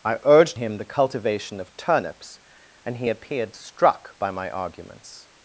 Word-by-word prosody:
I 110 +1 -1
urged 155 -2 +7
him 115 -3 -6
the 110 - -9
cultivation 110 -8 -2
of 95 - -14
turnips - - -2 0.5
and 120 0 -7
he 120 -2 -2
appeared 110 - -5
struck - - 0
by 100 -1 -2
my 95 0 -7
arguments. 90 -3 -12
110 Hz, 155 wpm, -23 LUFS, 100-125 Hz, 0.5 s, urged